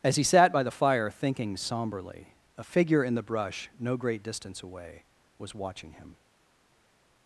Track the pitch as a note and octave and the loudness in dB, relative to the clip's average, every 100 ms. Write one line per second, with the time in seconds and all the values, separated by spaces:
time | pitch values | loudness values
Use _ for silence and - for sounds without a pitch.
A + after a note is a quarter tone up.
0 | C#3 - C3+ F3+ F3 D3+ B2 - C#3 B2+ | 2 2 6 8 8 4 -2 2 2 2
1 | G#2+ - C#3 C3 G#2+ F#2 - A#2 A2+ G2+ | 0 -2 -4 -2 -4 -6 -4 -4 -4 -6
2 | F2+ E2 - _ _ - - F3+ E3 D#3 | -10 -16 -20 _ _ -18 0 2 4 4
3 | B2+ A#2 G#2+ A2 G2 - - - A#2+ B2+ | 4 -2 -2 -4 -4 -8 -14 -8 -4 -2
4 | B2 A2+ G#2 G#2+ G2 F#2 F#2 F2+ E2+ D#2 | -2 -4 -6 -10 -12 -14 -14 -14 -14 -18
5 | _ _ _ _ G2+ A2 F#2+ F#2 D#2 - | _ _ _ _ -14 -8 -8 -8 -16 -18
6 | - - _ _ _ _ _ _ _ _ | -20 -20 _ _ _ _ _ _ _ _
7 | _ _ | _ _